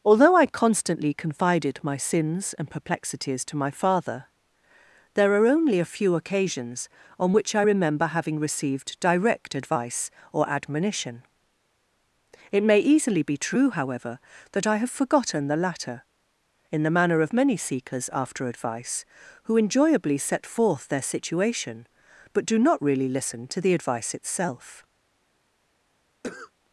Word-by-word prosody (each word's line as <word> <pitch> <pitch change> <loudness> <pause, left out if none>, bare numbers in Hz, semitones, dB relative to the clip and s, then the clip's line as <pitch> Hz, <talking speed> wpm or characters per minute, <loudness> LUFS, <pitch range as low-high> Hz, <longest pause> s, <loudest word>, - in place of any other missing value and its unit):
Although 275 +12 +8
I 320 -6 +8
constantly 175 -12 +1
confided 160 -2 -1
my 140 -2 -3
sins 165 +6 -2
and 160 -4 -8
perplexities 145 -5 -5
to - - -11
my 140 -1 -1
father, 185 +4 -2 0.8
there 200 -1 +4
are 210 +2 +5
only 275 - +4
a 170 - -3
few 190 -5 +1
occasions 155 -9 -3 0.3
on 180 +2 +2
which 220 0 +2
I 210 - +3
remember 180 -7 +3
having 160 -1 -3
received 145 -3 -3
direct 180 +2 +1
advice 125 -3 -3 0.2
or 150 -1 0
admonition; 145 - -4 1.3
it 200 0 +2
may 215 -1 +6
easily 255 - +4
be 145 -1 -4
true, 265 +3 +2
however, 125 - -6 0.3
that 200 +2 -1
I 215 0 +3
have 245 +4 -2
forgotten 255 - +1
the 150 +1 0
latter, 160 -9 -4 0.7
in 155 -1 0
the 155 +2 +1
manner 175 -2 +4
of 160 - 0
many 260 +1 +3
seekers 130 -5 -5
after 130 -1 -5
advice 115 0 -6 0.4
who 225 0 0
enjoyably 225 - +3
set 140 - -2
forth 215 - 0
their 140 -3 -2
situation 165 - -3 0.5
but 205 - 0
do 225 0 +1
not 315 +7 +4
really 135 -2 +1
listen 130 -2 -4
to 185 - -5
the 185 0 +3
advice 130 -9 -2
itself. - - -6
165 Hz, 140 wpm, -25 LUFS, 140-210 Hz, 1.3 s, Although